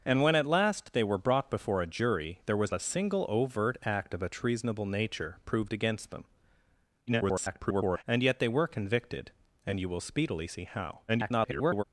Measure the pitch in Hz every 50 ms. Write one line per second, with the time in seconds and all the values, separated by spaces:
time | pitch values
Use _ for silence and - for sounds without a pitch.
0 | _ - 127 131 143 156 160 156 143 143 165 185 202 214 190 - - - - 123
1 | 110 101 104 95 - 127 127 135 - - - 98 - - 101 92 87 82 - -
2 | 117 123 110 85 76 80 87 - _ - 107 104 104 98 - - - - - -
3 | 101 104 - 98 - - 104 113 131 131 123 107 107 117 123 - - 110 104 101
4 | 95 - - 85 92 90 - - - 120 120 113 - 120 107 107 104 98 98 101
5 | 110 107 - - 80 78 - - _ - - 113 107 104 110 104 110 110 110 -
6 | - - - - - _ _ _ _ _ _ _ _ _ _ _ _ _ _ _
7 | _ - 117 117 98 98 95 92 - 95 - - - - 98 98 - 95 90 -
8 | - - 117 123 127 131 127 - 131 117 113 143 170 - - - 101 95 117 120
9 | - - - 69 - - _ _ _ _ _ _ _ 98 98 95 92 90 90 87
10 | - - - 147 156 - 95 80 82 87 - - 87 - - 107 92 - - -
11 | _ - 113 117 - - 123 113 110 - - - 131 165 202 202 - _